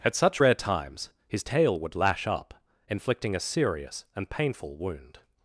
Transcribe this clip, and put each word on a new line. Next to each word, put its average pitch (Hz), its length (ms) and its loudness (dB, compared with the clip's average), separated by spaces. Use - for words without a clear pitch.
At 117 120 2
such - 260 2
rare 131 160 8
times, 71 560 -2
his 104 140 -4
tail 131 380 2
would 80 160 -8
lash 92 320 2
up, - 260 -4
inflicting 107 480 -2
a 90 40 0
serious 85 760 -2
and 95 160 -6
painful 120 460 -4
wound. 80 440 -8